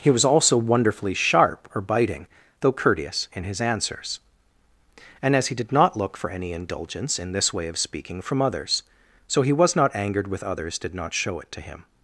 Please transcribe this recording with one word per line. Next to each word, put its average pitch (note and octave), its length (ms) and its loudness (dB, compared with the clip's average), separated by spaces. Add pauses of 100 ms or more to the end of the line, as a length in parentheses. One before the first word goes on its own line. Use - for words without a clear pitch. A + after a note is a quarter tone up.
He - 80 6
was A#2+ 160 4
also C#3+ 320 6
wonderfully A2+ 560 2
sharp - 640 2
or A2 60 -2
biting G#2 440 -2 (360)
though C3 100 4
courteous D#2+ 600 0
in F#2+ 120 -8
his G2 180 -6
answers; - 580 -4 (1000)
and C#3 120 2
as C3 120 2
he - 80 -6
did A#2 180 -6
not D#3+ 240 4
look G2 220 -4
for - 100 -6
any F2+ 240 -6
indulgence E2+ 680 -6
in F2+ 140 -6
this G2 220 0
way E2+ 160 -4
of E2 100 -8
speaking - 420 -8
from C3+ 200 -2
others, G#2 420 -2 (460)
so D3+ 120 2
he C#3 120 2
was E3 240 4
not C#3 180 4
angered G2+ 320 0
with G2 160 -6
others F2+ 360 -6
did F2 160 -8
not E2 180 -8
show F2+ 260 -4
it D2+ 140 -14
to - 80 -12
him. D2+ 240 -16 (180)